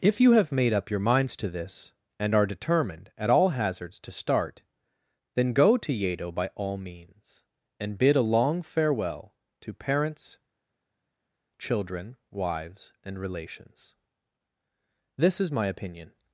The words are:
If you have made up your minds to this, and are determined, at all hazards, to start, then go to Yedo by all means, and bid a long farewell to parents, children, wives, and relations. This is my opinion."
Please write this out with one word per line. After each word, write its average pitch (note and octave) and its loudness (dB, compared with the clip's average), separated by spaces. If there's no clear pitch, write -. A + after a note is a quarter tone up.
If F#3 2
you B3 8
have A3 4
made B2+ 2
up G#2 0
your G#2 0
minds B2+ 2
to G2+ -4
this, E2+ -10
and G#2 0
are G#2 6
determined, G2 -4
at G#2+ 0
all D#3+ 6
hazards, G2 -4
to - -16
start, - -2
then B2 0
go F3 6
to - -4
Yedo F2+ -2
by F2+ -2
all G2 -4
means, F2 -16
and G#2 -6
bid C#3 4
a C3+ 4
long B2 2
farewell G#2+ -2
to G#2 -12
parents, D3+ -4
children, F#2+ -6
wives, F2 -6
and G2 -10
relations. - -10
This F3 2
is F3+ -2
my A2 0
opinion." F2 -8